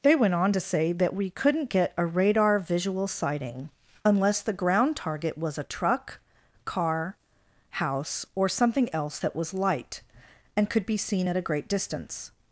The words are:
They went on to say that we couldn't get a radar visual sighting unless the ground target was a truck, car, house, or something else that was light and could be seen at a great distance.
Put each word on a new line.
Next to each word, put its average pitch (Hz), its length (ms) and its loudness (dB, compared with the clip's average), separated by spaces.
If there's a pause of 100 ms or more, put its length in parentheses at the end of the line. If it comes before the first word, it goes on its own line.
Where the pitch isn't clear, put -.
They 294 120 8
went 220 180 4
on 180 200 2
to 190 60 2
say 165 340 0
that 175 200 2
we 190 160 -4
couldn't 285 400 0
get 185 280 2
a 175 80 0
radar 202 540 4
visual 185 480 -2
sighting 143 640 -6 (340)
unless 202 380 4
the 208 120 -2
ground 196 420 2
target 156 420 -4
was 151 200 -4
a 147 60 -6
truck, - 560 -2 (460)
car, 165 500 -2 (560)
house, 143 640 -4
or 190 160 2
something 240 440 2
else 151 260 -4
that - 180 -2
was 170 180 -4
light 190 480 -2 (540)
and 208 140 2
could - 160 0
be 214 120 -2
seen 185 300 -2
at 180 100 0
a 185 60 0
great 151 260 -4
distance. - 640 -6 (220)